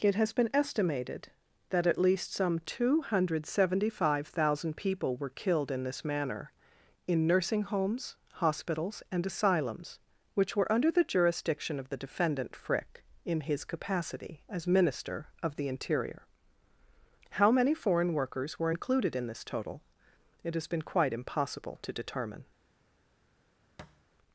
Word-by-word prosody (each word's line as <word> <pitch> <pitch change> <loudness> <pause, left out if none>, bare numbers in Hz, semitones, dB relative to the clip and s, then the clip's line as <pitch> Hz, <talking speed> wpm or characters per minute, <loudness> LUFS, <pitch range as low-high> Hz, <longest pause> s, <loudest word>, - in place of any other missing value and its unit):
It 200 -2 +5
has 220 +1 +2
been 240 -2 +3
estimated 185 - 0 0.4
that 175 -1 +2
at 170 - +4
least 185 0 +3
some 175 -4 +1
two 260 - +2
hundred 180 - +1
seventy 195 +4 +2
five 150 -3 +2
thousand 155 -1 0
people 190 -10 -1
were 140 +2 -5
killed 155 +1 0
in 130 -2 -2
this 130 0 -5
manner 145 -3 -3 0.6
in 165 -3 +3
nursing 185 +4 +3
homes, 205 +3 -2 0.2
hospitals 165 +3 -1
and 175 -2 0
asylums, 180 - 0 0.3
which 195 -2 +1
were 200 -2 +2
under 240 +8 +5
the 345 +1 +5
jurisdiction 170 - +1
of 130 0 -9
the 135 - -4
Defendant 135 0 -2
Frick, - - -3 0.2
in 165 -2 0
his 150 -1 -2
capacity 170 -3 -5
as 180 -6 -5
Minister 175 -4 +2 0.2
of 160 -3 -1
the 145 -1 -2
Interior. 130 -1 -2 1.1
How 205 +2 +6
many 255 +4 +5
foreign 175 - +2
workers 135 0 -3
were 165 0 +1
included 215 - +1
in 125 -1 -2
this 115 0 -8
total - - -6 0.6
it 165 0 -3
has 165 -2 -3
been 165 -2 -2
quite 160 -4 +2
impossible 125 +4 -4
to - - -6
determine. - - -6
170 Hz, 145 wpm, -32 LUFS, 150-195 Hz, 1.1 s, How